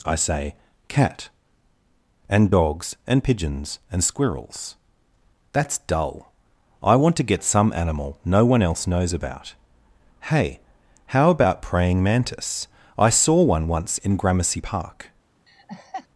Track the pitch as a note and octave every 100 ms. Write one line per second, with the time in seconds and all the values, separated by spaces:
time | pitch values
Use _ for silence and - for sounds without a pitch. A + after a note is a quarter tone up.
0 | - D#2+ - D2+ C#2+ - _ _ _ C#3+
1 | A2 - - _ _ _ _ _ _ _
2 | _ _ - G2+ G2+ F#2+ D#2+ D#2+ - -
3 | - C3 C3+ A2+ D#2+ C#2 D2 - _ F2+
4 | - - C#3 C2+ - - - - _ _
5 | _ _ _ _ _ C#3+ D3 - - D#2+
6 | D2 - - _ _ _ _ _ - B2
7 | D#3+ E3 A#2 F#2+ - G#2 G#2+ - E2+ D2+
8 | C#2 - F2 G2 A#2+ B2+ F2+ D#2+ - F2
9 | F2 F2 C2 C2 - - _ _ _ _
10 | _ _ - D#3 D#2+ B1+ _ _ _ _
11 | - C3 D#3 D#3+ F#2+ - - F2+ F2+ F2+
12 | F#2 A#2 A#2+ - - - - _ _ -
13 | A2 - - E3+ D#3 D#2+ D#2+ E2 E2+ -
14 | G2 G2 F#2+ F#2 F2 F2 - G2 D#2+ _
15 | - _ _ _ _ _ _ F#3+ - F#4
16 | _